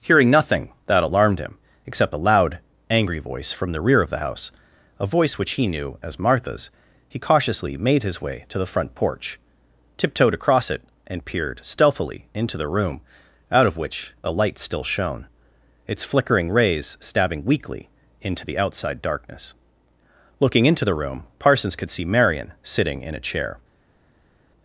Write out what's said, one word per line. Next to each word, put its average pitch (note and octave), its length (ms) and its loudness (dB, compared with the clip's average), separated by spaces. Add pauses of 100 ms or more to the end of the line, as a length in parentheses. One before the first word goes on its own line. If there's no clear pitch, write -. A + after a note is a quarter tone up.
Hearing C#3+ 300 6
nothing C#3 380 2 (180)
that F#2 160 4
alarmed G2 360 2
him, - 200 -12 (260)
except - 300 0
a - 40 -6
loud, F2+ 420 2 (300)
angry G2+ 300 0
voice C2 320 -8
from F2+ 220 -4
the D#2 80 -4
rear A#2 200 4
of D#2 80 0
the - 100 -4
house, C#2+ 320 -6 (480)
a G2+ 60 -2
voice D#3+ 320 0
which - 160 -4
he B2+ 140 0
knew D2 340 -4
as - 180 -10
Martha's, G#2+ 520 0 (380)
he - 100 -12
cautiously G#2+ 580 2
made B2 260 2
his F#2+ 180 -4
way C2+ 280 -8
to G2+ 100 -6
the F#2 80 -2
front D#2 280 -2
porch, - 440 -4 (580)
tiptoed C3 360 2
across B2+ 380 2
it, - 120 -4 (240)
and F2 180 -8
peered D2+ 380 -4
stealthily E2 720 0
into A2+ 240 -4
the D2+ 100 -4
room E2 340 -2 (500)
out B2 160 6
of E2 100 -2
which - 360 -8 (100)
a F2+ 80 -2
light G2 280 0
still D2+ 240 -4
shone, C#2+ 440 -4 (600)
its G2+ 180 -4
flickering G2+ 460 2
rays F#2+ 500 2
stabbing E2 420 -2
weakly F#2+ 460 -4 (320)
into F#2 240 -6
the D2 140 -4
outside E2+ 420 -2
darkness. - 540 -8 (840)
Looking A#2+ 260 4
into D#3 200 4
the F#2+ 100 2
room, C2+ 300 -6 (140)
Parsons C#3 360 2
could F2+ 140 -6
see - 160 -2
Marion F2 480 0 (100)
sitting D2 380 0
in D2 140 -10
a - 40 -10
chair. B1+ 400 -6 (1040)